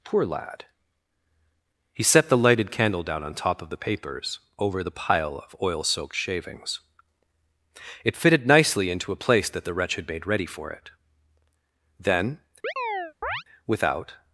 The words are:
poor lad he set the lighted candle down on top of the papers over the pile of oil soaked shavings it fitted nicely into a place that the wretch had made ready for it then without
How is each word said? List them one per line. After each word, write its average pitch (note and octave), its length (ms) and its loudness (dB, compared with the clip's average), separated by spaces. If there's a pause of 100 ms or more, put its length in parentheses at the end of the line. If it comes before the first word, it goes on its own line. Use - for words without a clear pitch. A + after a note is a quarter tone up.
poor F#3+ 220 2
lad - 400 -8 (1300)
he A2+ 100 -4
set D#3 260 6
the C3 80 6
lighted A#2 340 6
candle G2+ 320 0
down D#2 200 -4
on D2+ 120 -8
top - 260 -2
of D#2+ 80 -14
the E2 140 -10
papers - 560 -6 (180)
over F#2+ 260 -2
the F2 160 -8
pile D#2 380 0
of - 240 -16
oil E2+ 220 0
soaked - 320 -4
shavings - 640 -6 (1200)
it A#2 120 0
fitted D#3+ 300 4
nicely C3+ 440 4
into F#2 220 -4
a F2 100 -6
place A2 280 4
that F2 140 -8
the F2 100 -6
wretch F2+ 220 -2
had E2+ 120 -10
made D#2+ 180 -8
ready G2+ 200 0
for D#2 240 -10
it - 200 -14 (1080)
then F#2+ 400 0 (1300)
without D#2+ 480 -2 (180)